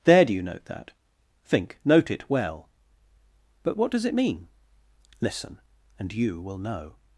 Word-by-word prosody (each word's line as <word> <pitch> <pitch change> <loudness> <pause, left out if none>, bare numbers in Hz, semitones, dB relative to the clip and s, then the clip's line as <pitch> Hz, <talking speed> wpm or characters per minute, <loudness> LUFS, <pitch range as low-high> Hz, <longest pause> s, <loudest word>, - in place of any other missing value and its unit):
There 175 +2 +11
do 110 - -1
you 95 - -2
note 90 -1 -9
that? - - -13 0.5
Think - - -1
note 155 +2 +7
it - - -6
well.' 100 - -2 0.9
'But 165 - -1
what 230 +3 +1
does 240 -1 0
it 245 +2 0
mean?' 250 - 0 0.7
'Listen, - - -5 0.4
and 95 +1 -7
you 110 -7 -2
will 95 +1 -10
know. 95 -7 -8
115 Hz, 160 wpm, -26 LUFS, -, 0.9 s, There